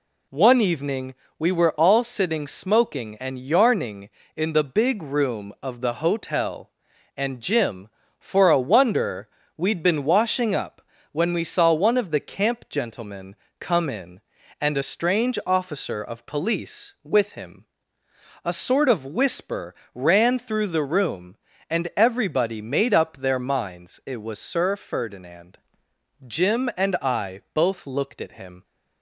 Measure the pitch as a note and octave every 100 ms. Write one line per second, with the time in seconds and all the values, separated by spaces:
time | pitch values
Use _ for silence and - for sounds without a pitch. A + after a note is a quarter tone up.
0 | _ _ _ C#3 G#3 C4 G3+ D3+ C#3+ C3+
1 | C3 - _ _ E3 F3 E3+ - E3+ A3
2 | A#3+ - F3+ D#3+ C#3+ - F#3 A3 A#3 C#3
3 | A2 G#2+ C3 C3 C3 E3 A#3 A3 A#2+ G2+
4 | G2+ _ _ - D#3+ D3+ C#3 G3+ B3 G#3+
5 | D3+ C#3+ C3+ A2+ G2+ - C3+ A#2+ A#2+ A#2+
6 | E3 A3 - D3 G#2+ F#2 - _ _ _
7 | _ - C#3 B2+ C3 A#3 D3+ F#2 G2+ _
8 | _ _ - F#3+ F#3 C#3+ B2+ A3+ C4 D3+
9 | G#2+ F#2+ G#2+ _ _ - F#3 F#3+ E3+ D#3
10 | C#3 F#3+ A3+ - A#3 D#3+ F2+ _ _ _
11 | _ D3+ F3 F3 E3 - E3+ D#3 G3+ B3
12 | F#3+ D3 - - G#3+ A#3+ - D3 A#2+ A#2
13 | G#2 G2 F#2+ G2 _ _ - F3 D#3+ G#2+
14 | F2 F2+ _ _ _ - D3 C#3 C3+ -
15 | E3+ G#3 B3 A#3+ - F#3 F3+ C#3+ - G#2+
16 | G#2 A#2 - D3 F#3 F#3+ F#2+ - - _
17 | D3 G3+ G3 - F2+ F#2 _ _ _ _
18 | _ _ - - C#3 C#3 - C4+ C#4+ F3+
19 | C3+ E3+ C4 - - A2 F2 _ _ B2
20 | C#3+ G3 A#3+ B3+ - G#3+ G#3 D#3+ C#3 F3
21 | F3 F#2+ F2+ F#2 _ _ _ E3+ E3+ -
22 | A#3+ A#3 G3+ C3 A#2 A2 A2 D3 A#3 G3
23 | D#3+ - C3+ B2+ B2+ C3+ G2+ F2+ F2+ -
24 | - A#2+ G#2+ G#2+ - E3+ F#3 G3+ - C#3
25 | A2+ F#2+ F2 F2 F2 _ _ _ _ _
26 | _ _ B2+ D3+ F#3 A#3 C4 - G3 F3
27 | C3+ A#2+ G2 F#2+ _ - F3+ F#3+ C#3 C3
28 | C#3 - G2 - F#2 F2+ _ _ _ _